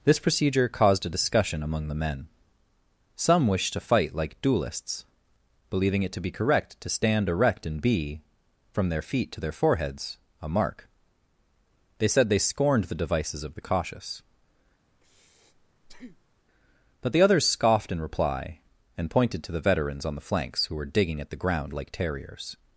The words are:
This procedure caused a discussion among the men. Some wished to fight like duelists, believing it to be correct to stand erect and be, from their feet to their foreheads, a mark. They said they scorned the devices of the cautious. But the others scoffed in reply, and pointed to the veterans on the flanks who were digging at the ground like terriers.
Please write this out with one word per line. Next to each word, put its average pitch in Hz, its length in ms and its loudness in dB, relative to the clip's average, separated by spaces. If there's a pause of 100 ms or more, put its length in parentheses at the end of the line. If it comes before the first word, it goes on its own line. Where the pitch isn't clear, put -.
This 151 160 6
procedure 135 480 2
caused 101 380 4
a 82 100 -6
discussion - 460 0
among 78 260 -4
the 73 80 -4
men. 76 320 -4 (880)
Some 165 320 4
wished 95 260 0
to 98 60 -6
fight 98 360 2
like 80 260 -4
duelists, - 640 -2 (640)
believing 95 320 0
it 92 120 -4
to 95 80 -6
be 90 100 -4
correct 117 500 -2
to - 80 -10
stand 107 400 0
erect 98 380 0
and 78 140 -4
be, 78 400 0 (500)
from 95 180 -2
their 80 140 -2
feet - 300 -4
to - 80 -10
their 78 100 -4
foreheads, 76 680 -2 (240)
a 76 80 -8
mark. 87 400 -2 (1080)
They 110 80 2
said 117 220 4
they 101 100 4
scorned 135 460 0
the 82 160 -6
devices 78 420 -2
of 73 100 -10
the - 80 -14
cautious. - 640 -6 (2750)
But 123 100 -2
the 156 120 6
others 196 260 6
scoffed 113 420 2
in 87 80 -2
reply, 76 600 -2 (360)
and 85 140 -4
pointed 120 340 0
to - 80 -12
the 82 100 -2
veterans 73 440 0
on 76 80 -2
the 71 80 -10
flanks 67 440 -4
who 85 100 -8
were 73 100 -4
digging 82 340 0
at 71 120 -10
the 73 100 -10
ground 78 320 0
like 71 180 -8
terriers. - 640 -6 (220)